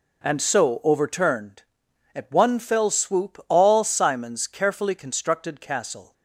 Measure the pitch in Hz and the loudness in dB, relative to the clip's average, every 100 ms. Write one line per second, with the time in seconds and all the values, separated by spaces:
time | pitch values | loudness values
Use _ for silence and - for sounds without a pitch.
0 | _ _ 139 147 - 208 147 117 160 147 | _ _ -4 -2 2 4 4 2 2 2
1 | 147 - 175 120 104 101 _ _ _ _ | 0 0 0 0 -8 -20 _ _ _ _
2 | _ 143 - 151 233 240 - 226 214 - | _ -14 -2 2 2 0 -2 0 0 -2
3 | - 190 202 - _ 165 202 220 208 - | -2 -4 -4 -14 _ 4 6 4 0 0
4 | 175 127 120 117 - - 196 - 202 185 | 0 -2 -8 -10 -10 -2 -4 -2 -6 -6
5 | 135 - - 160 170 143 - 135 110 107 | -8 -6 -4 -4 -6 -14 -8 -8 -8 -16
6 | 90 _ | -18 _